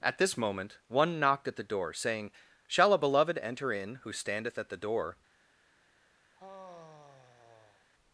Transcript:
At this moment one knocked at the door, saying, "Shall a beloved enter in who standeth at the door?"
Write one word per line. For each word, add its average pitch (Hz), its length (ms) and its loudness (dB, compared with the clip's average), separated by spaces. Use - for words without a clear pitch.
At - 140 0
this 190 200 2
moment 101 500 -4
one 156 320 2
knocked 139 280 2
at 131 100 -8
the 117 60 -8
door, 95 300 -4
saying, 110 380 -4
"Shall 202 240 6
a 185 60 6
beloved 147 400 4
enter 123 340 -4
in 101 240 -4
who 110 160 -12
standeth 110 440 -4
at 110 120 -8
the 98 80 -10
door?" 98 400 -4